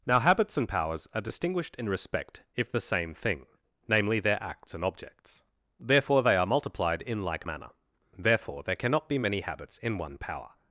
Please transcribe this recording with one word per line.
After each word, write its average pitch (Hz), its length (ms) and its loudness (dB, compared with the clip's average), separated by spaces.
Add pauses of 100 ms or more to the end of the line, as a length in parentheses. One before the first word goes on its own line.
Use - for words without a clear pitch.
Now 123 120 6
habits 190 380 4
and 123 100 2
powers 80 460 -2
are 110 80 -2
distinguished 170 540 -4
in 117 120 -6
respect - 540 -4 (140)
if - 180 -4
the 117 100 0
same 85 320 -2
thing, 80 340 -4 (400)
namely 107 340 2
their 101 200 2
acts - 320 -12
and 85 120 -4
objects. - 580 -6 (360)
Therefore 135 440 4
they 113 140 6
are 90 100 4
multiplied 98 540 0
in 110 220 -4
like 85 240 -4
manner. 78 260 -8 (460)
Therefore 92 460 0
there 92 140 -2
cannot 139 320 0
be 143 100 0
many 101 220 0
habits 73 380 -10
in 113 200 -4
one 73 200 -8
power. 67 380 -10 (140)